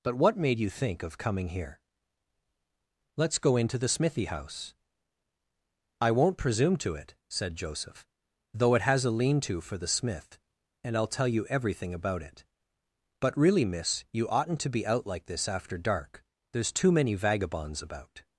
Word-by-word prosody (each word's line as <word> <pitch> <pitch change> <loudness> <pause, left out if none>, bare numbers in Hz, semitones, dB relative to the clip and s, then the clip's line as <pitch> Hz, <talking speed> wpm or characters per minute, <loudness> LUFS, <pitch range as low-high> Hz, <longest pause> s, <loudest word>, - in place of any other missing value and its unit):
"But 125 -1 -1
what 175 - +6
made 140 - +2
you 105 -4 -1
think 90 0 -4
of 80 -3 -9
coming 95 -6 -3
here?" 85 -4 -8 1.4
"Let's 160 +2 +2
go 140 -5 +4
into 120 +1 +1
the 130 0 -1
smithy 160 +5 +1
house - - -8 1.3
I 115 - +4
won't 170 +11 +4
presume 140 - +3
to 105 - -3
it," 75 - -14 0.2
said 90 -3 -3
Joseph, 80 -4 -8 0.4
"though 120 +2 +4
it 120 - +5
has 135 -1 +3
a 125 - +2
lean 130 +6 +3
to 100 -11 -3
for - - -9
the - - -8
smith - - -1 0.4
and 115 -2 -4
I'll 110 0 0
tell 130 -2 +1
you 110 -3 0
everything 100 -9 -2
about 90 0 -3
it. 70 - -19 0.7
But 130 +1 +1
really, 170 - +6
miss, 85 -3 -2
you 115 0 -2
oughtn't 160 0 0
to 145 - -1
be 115 -5 -2
out 115 +2 0
like 90 -4 -7
this - - -2
after - - -5
dark. - - -3 0.3
There's 115 -2 -1
too 185 -1 +5
many 145 -10 +4
vagabonds 90 -7 -1
about." - - -14
115 Hz, 175 wpm, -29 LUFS, 95-135 Hz, 1.4 s, what